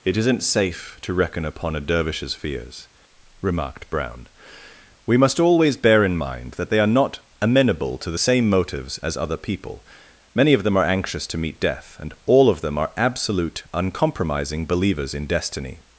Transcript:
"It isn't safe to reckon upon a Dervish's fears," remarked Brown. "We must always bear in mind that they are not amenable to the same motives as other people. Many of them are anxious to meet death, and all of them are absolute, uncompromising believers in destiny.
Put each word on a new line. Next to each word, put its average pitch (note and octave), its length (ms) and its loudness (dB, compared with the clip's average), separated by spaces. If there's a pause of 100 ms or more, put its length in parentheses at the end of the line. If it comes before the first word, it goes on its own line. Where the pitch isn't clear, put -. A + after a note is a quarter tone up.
"It F#2+ 140 0
isn't A#2 260 0
safe - 580 -2
to - 120 -6
reckon E2+ 320 0
upon D#2 300 -4
a D2+ 60 -4
Dervish's D#2 520 -2
fears," B1 540 -10 (520)
remarked E2 520 -4
Brown. A#1+ 360 -6 (800)
"We A#2 100 2
must C3 240 4
always E3 380 4
bear A2 260 6
in F2+ 140 2
mind B1+ 360 -6
that - 180 -4
they G#2+ 80 4
are G#2+ 80 4
not A#2+ 320 2 (200)
amenable G#2 600 2
to - 100 -8
the E2+ 100 -4
same B2 320 2
motives D2+ 500 0
as D#2+ 180 -4
other D#2 200 -4
people. - 480 -8 (480)
Many C#3+ 200 6
of G2+ 100 2
them G2 140 2
are E2+ 80 4
anxious F#2 420 -2
to E2+ 100 -6
meet D#2+ 220 -6
death, - 400 -4
and D#2 140 -12 (120)
all C3 220 8
of E2+ 140 2
them D2 160 -4
are D2+ 180 -2
absolute, G#2+ 680 -2 (100)
uncompromising D#2+ 920 -2
believers F2 480 0
in D2 120 -6
destiny. C#2+ 560 -6 (160)